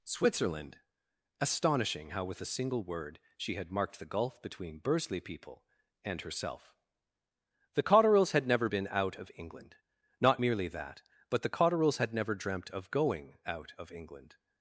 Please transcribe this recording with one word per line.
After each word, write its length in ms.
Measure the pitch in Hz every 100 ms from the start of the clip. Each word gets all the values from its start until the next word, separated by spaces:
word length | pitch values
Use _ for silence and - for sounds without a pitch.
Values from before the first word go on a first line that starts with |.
Switzerland! 760 | - - 240 - 104 76 73 - _ _ _ _ _ _
Astonishing 680 | 143 - 165 139 107 78 76
how 160 | 95
with 160 | 92 92
a 40 |
single 380 | - - 131 123
word 360 | 90 85 76 78 _ _
she 180 | -
had 160 | 92 85
marked 280 | 98 95 -
the 60 |
gulf 360 | 78 98 123 -
between 380 | 101 - 87 78
Bursley 400 | 131 160 - 90
people 440 | - 80 - - _ _ _ _
and 180 | 107 85
herself. 540 | 85 - 82 64 - _ _ _ _ _ _ _ _ _ _
The 80 | -
Cotterills 480 | - 208 220 202 185
had 160 | 151 131
never 200 | 123 113
been 220 | 101 98
out 280 | 101 95 -
of 120 | 92 -
England. 400 | 82 - - - _ _ _ _
Not 220 | 127 123
merely 280 | 123 107 90
that, 320 | 82 71 - _ _ _
but 140 | 120
the 60 | -
Cotterills 480 | - 170 170 156 -
had 160 | 117
never 220 | 113 107
dreamt 360 | 101 101 95 -
of 200 | 98 92
going 460 | 139 151 85 69 -
out 280 | 87 82 76 -
of 140 | 85
England. 460 | 85 78 69 67 - _ _